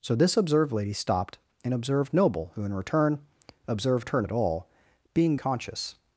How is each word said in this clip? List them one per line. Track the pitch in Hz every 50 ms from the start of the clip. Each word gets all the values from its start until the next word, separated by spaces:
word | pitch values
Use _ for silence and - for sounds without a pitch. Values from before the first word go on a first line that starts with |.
| -
So | - 123
this | 113 160 185 -
observed | 226 196 156 147 151 156 143
lady | 120 104 104 101 104
stopped | - - - 101 90 90 - - _ _ _ _ _ -
and | 123 127
observed | 120 120 135 139 139 139 135
Noble, | - 175 196 160 95 82 82 - -
who | 113 104
in | 101 101
return | 95 92 - - 156 151 151 151 143 - _ _ _ _ - _ _ _
observed | - 117 101 117 131 127 120 117 -
her | - 131
at | 104 92
all, | 104 120 110 87 82 82 - _ _ _ _ _ _ _ _ _
being | _ 165 170 165 147
conscious. | 135 - 139 131 113 - - - - - - - _ _ _ _